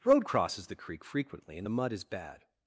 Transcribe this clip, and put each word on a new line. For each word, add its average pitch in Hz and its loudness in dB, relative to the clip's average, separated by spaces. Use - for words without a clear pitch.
Road 262 8
crosses 92 0
the 98 -10
creek - -12
frequently, 131 -6
and 98 -6
the 107 -4
mud 123 -2
is 98 -8
bad. 82 -12